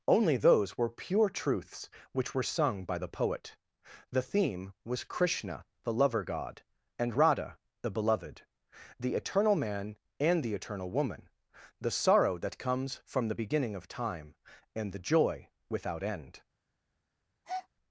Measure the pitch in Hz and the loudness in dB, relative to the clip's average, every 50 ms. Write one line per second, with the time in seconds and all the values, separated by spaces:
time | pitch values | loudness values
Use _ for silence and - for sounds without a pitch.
0 | _ - 156 226 226 170 139 110 110 165 165 113 101 92 - - 120 117 - - | _ 4 4 6 6 4 2 6 8 6 8 8 4 0 0 -2 -2 -2 -2 -8
1 | - - 180 214 220 196 - - - 147 123 95 - - - - - - - - | -6 0 2 2 2 2 0 -2 -2 0 0 0 -2 -8 -14 -16 -16 -16 -18 -20
2 | - _ - 131 127 - - 135 120 - - - 156 131 104 95 92 - 92 87 | -20 _ -4 -4 -4 -2 -2 -2 -2 -2 0 0 0 0 0 -4 -4 -4 -4 -4
3 | 90 87 - - 127 104 85 - - - - _ _ _ _ _ _ - - - | -4 -6 -4 -2 -2 -2 -2 -4 -8 -16 -20 _ _ _ _ _ _ -20 -20 -20
4 | - _ - 127 123 - - 202 190 131 95 90 95 98 - _ _ 113 123 - | -18 _ -2 -2 -2 0 0 2 2 2 0 -4 -8 -10 -12 _ _ -6 -6 -6
5 | - _ - - 180 170 - - - 95 78 - - _ _ _ _ 117 113 117 | -6 _ 0 0 0 0 0 -4 -4 -6 -8 -8 -12 _ _ _ _ -4 2 2
6 | 139 135 117 107 92 78 87 78 71 58 - - _ _ _ _ _ _ _ - | 2 2 2 0 -2 -2 -4 -6 -6 -8 -12 -16 _ _ _ _ _ _ _ -2
7 | 120 123 107 120 156 165 139 101 82 78 82 _ _ _ _ _ - 113 95 110 | -2 0 4 4 4 4 4 2 -2 -8 -10 _ _ _ _ _ -6 -4 -2 0
8 | 104 110 110 92 87 78 - - - _ _ _ _ _ - - - - - _ | 2 2 2 2 0 -12 -14 -16 -20 _ _ _ _ _ -20 -20 -20 -20 -12 _
9 | 123 127 - 107 - - - 196 214 214 202 170 123 107 101 101 101 107 104 _ | -4 0 0 0 -2 0 0 2 4 4 4 2 2 -2 -2 -4 -6 -8 -10 _
10 | _ _ _ _ 143 165 180 170 131 113 104 95 - - 107 98 92 90 95 135 | _ _ _ _ 2 2 2 2 0 -2 -4 -4 -4 -6 -6 -6 -6 -2 -2 -2
11 | 151 117 80 - - _ _ _ _ _ _ - - - _ _ 113 120 - - | -2 -2 -4 -8 -14 _ _ _ _ _ _ -20 -20 -20 _ _ -4 -4 -2 0
12 | - 190 196 214 139 101 92 87 95 98 - - - 127 127 131 135 135 - - | 2 4 6 6 4 2 0 -2 -4 -6 -6 -4 -4 -4 -2 -2 -4 -6 -8 -14
13 | _ _ - 131 117 110 104 101 113 104 139 151 135 113 101 92 - _ - - | _ _ -2 -2 0 0 -2 -2 -2 -2 0 0 0 -2 -4 -8 -10 _ -8 -6
14 | 123 110 90 80 76 76 - _ _ - - - _ _ _ 110 107 101 90 92 | -6 -4 -6 -8 -10 -16 -20 _ _ -20 -20 -20 _ _ _ -6 -4 -4 -6 -8
15 | 87 - 156 165 143 101 80 69 - _ _ _ _ _ 110 101 - 95 85 82 | -2 2 2 4 4 2 0 -4 -12 _ _ _ _ _ -6 -4 -2 -4 -4 -4
16 | 92 107 104 82 71 - - - _ _ _ _ _ _ _ _ _ _ _ _ | -4 -4 -6 -6 -10 -14 -18 -20 _ _ _ _ _ _ _ _ _ _ _ _
17 | _ _ _ _ _ _ _ _ _ - 740 740 - _ _ _ _ _ | _ _ _ _ _ _ _ _ _ -10 -10 -10 -10 _ _ _ _ _